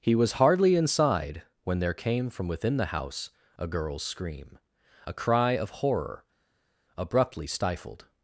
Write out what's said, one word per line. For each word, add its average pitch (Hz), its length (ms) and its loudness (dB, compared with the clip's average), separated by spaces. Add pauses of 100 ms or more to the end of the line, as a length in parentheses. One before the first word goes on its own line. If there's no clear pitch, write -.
He 117 140 4
was 113 180 4
hardly 180 420 6
inside 113 680 0 (200)
when 90 140 0
there 87 160 0
came 120 380 -4
from - 160 -6
within 110 300 -2
the 104 100 -2
house - 420 -6 (300)
a 87 80 -4
girl's 78 340 -4
scream 78 560 -8 (500)
a 80 60 -8
cry 120 400 2
of 101 180 -4 (100)
horror, 113 420 -2 (720)
abruptly 123 500 0
stifled. - 580 -4 (200)